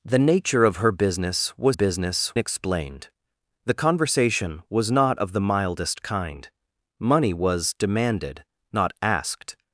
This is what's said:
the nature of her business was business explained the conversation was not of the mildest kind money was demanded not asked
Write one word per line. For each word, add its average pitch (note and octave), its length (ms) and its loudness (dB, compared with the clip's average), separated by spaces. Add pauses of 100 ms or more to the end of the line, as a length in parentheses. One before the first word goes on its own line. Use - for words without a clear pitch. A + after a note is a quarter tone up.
the A#2+ 140 0
nature C#3+ 480 4
of F#2+ 120 2
her A2 140 4
business F#2 680 0
was B2+ 180 2
business F#2 680 -2
explained D#2+ 720 -4 (560)
the A#2+ 80 0
conversation B2 960 0
was A2 200 0
not C3 300 2
of F#2+ 140 -4
the G#2 80 -2
mildest G2 640 -2
kind E2+ 440 -8 (520)
money B2 340 2
was F2 400 0
demanded G2+ 720 -2 (280)
not G2 200 0 (100)
asked - 540 -4 (180)